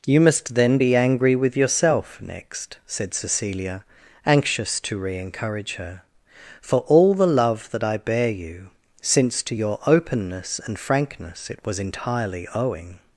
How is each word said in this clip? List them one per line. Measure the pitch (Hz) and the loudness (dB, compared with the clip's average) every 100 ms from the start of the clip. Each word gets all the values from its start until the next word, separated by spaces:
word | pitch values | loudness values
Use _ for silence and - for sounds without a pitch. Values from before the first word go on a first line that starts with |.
| - | 4
"You | 147 | 6
must | 165 151 - | 6 4 -2
then | 120 120 131 | 2 4 4
be | 127 | 4
angry | 123 127 127 131 | 4 4 2 2
with | 127 131 131 | 2 0 0
yourself, | 131 - 165 127 - - | 0 2 2 2 -2 -14
next," | 95 87 _ - - - _ | -12 -12 _ -14 -14 -18 _
said | - 98 | -8 -8
Cecilia, | - - - 104 95 95 95 _ _ - _ | -6 -4 -4 -4 -4 -6 -8 _ _ -20 _
anxious | - 143 - - 104 - | 2 4 4 -4 -4 -6
to | - 104 | -6 -6
re | 95 92 | -4 -6
encourage | 92 - 110 107 101 | -8 -8 -6 -6 -8
her, | - 87 90 _ _ _ - - - | -10 -12 -14 _ _ _ -20 -20 -20
"for | - 127 - | 0 0 6
all | 151 190 | 6 8
the | 196 185 | 4 4
love | 135 117 110 - | 4 2 0 -6
that | 110 | -4
I | 110 107 | -2 -2
bear | - 113 120 | -2 0 0
you; | 98 82 85 95 _ _ _ | -2 -10 -14 -18 _ _ _
since | - - 127 - | 0 2 2 -2
to | - | -6
your | 113 107 104 - | -4 -4 -2 2
openness | 165 - 123 92 92 - - | 2 2 -4 -4 -8 -10 -10
and | - 107 | -8 -10
frankness | - 135 143 - 78 - - | 0 0 0 -6 -14 -14 -14
it | - | -8
was | - 98 | -6 -6
entirely | 95 - - 120 107 90 90 | -6 -6 -4 -4 -4 -6 -8
owing." | 113 127 82 87 90 _ | -4 -4 -4 -12 -18 _